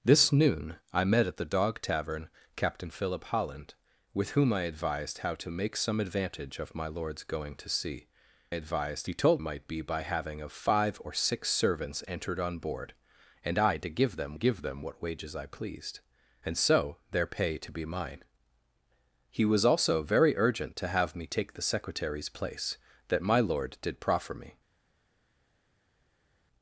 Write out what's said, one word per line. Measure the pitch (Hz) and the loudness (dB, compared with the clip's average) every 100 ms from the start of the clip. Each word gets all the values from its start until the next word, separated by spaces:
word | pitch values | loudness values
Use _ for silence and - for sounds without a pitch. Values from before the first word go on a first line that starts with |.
This | - 151 - | 8 8 8
noon | 143 156 80 78 85 _ | 6 6 4 -4 -10 _
I | 85 | 2
met | 95 117 95 | 4 4 4
at | - | 0
the | |
Dog | 82 95 104 110 | 0 2 2 0
tavern | - 80 78 78 80 _ _ | -2 -2 0 -6 -6 _ _
Captain | - 101 - 85 | -2 -2 -2 -10
Philip | - 95 87 | -4 -2 -2
Holland, | - 113 82 71 73 - _ _ _ | -2 -2 -2 -6 -14 -20 _ _ _
with | 98 101 | -2 0
whom | 143 139 | 4 4
I | 101 | 2
advised | 87 78 82 73 73 - | 0 -2 -2 -2 -4 -4
how | 87 | -4
to | 82 90 | -4 -6
make | 85 107 | -4 -4
some | - - 107 | -2 0 0
advantage | 98 98 92 - 69 - | 0 -2 -2 -6 -10 -8
of | 80 | -8
my | 82 80 | -6 -6
Lord's | 80 80 76 | -4 -6 -6
going | - 80 73 69 | -6 -4 -4 -10
to | - | -4
sea, | - 85 69 _ _ _ _ _ | -4 -4 -8 _ _ _ _ _
advised | 85 78 80 73 73 | -8 -2 -2 -2 -4
he | - | -6
told | 87 147 170 | 2 4 4
might | 78 71 - | 0 -8 -6
be | 80 | -6
by | 76 80 | -4 -4
having | 80 82 78 76 | -2 -4 -4 -8
of | 76 | -10
five | - - 107 107 98 | -4 2 4 2 -2
or | 76 | -8
six | - - 117 - | -2 -2 -2 -2
servants | - 104 80 76 71 - | 2 2 2 -2 -6 -6
entered | 87 - 87 | -6 -4 -2
on | 87 85 | -2 -2
board, | 80 71 - - _ _ - _ | -4 -6 -8 -14 _ _ -20 _
and | 85 87 | -2 4
I | 107 80 | 4 2
to | 87 | -4
give | 80 127 78 | 0 0 0
them | 71 | -6
give | 76 110 92 | 0 0 2
them | 73 67 | -6 -6
what | 73 - | -8 -6
wages | 85 82 76 | -6 -6 -8
I | 78 | -8
pleased, | 73 - 107 - - - _ _ _ _ | -10 -10 -10 -8 -12 -12 _ _ _ _
and | - 82 | -6 -2
so | - - 73 - _ | 4 2 2 -8 _
their | 90 85 | -2 -2
pay | - 87 78 | 0 -2 -2
to | - | -8
be | 76 | -8
mine; | 80 90 73 67 - _ _ _ _ _ _ _ _ _ _ | -6 -6 -6 -10 -20 _ _ _ _ _ _ _ _ _ _
he | - | 2
was | 107 107 | 4 6
also | 113 156 - 80 | 6 4 2 0
very | 76 110 156 | 2 4 6
urgent | 113 117 117 73 - | 6 2 2 -6 -4
to | 90 | 0
have | 92 87 | 2 0
me | 87 80 | -2 -4
take | - 98 | -4 -4
the | - | -4
Secretary's | - 107 - - 78 76 - | -2 -2 -4 -4 -4 -4 -8
place, | - - - - - _ _ - | -6 -6 -4 -8 -8 _ _ 0
that | 85 | 0
my | 92 117 | 4 4
Lord | 104 76 67 - | 4 0 -2 -4
did | 87 - | -6 -4
proffer | - 90 - | 0 0 0
me. | 67 - - _ _ _ _ _ _ _ _ _ _ _ _ _ _ _ _ _ _ _ _ | -10 -10 -18 _ _ _ _ _ _ _ _ _ _ _ _ _ _ _ _ _ _ _ _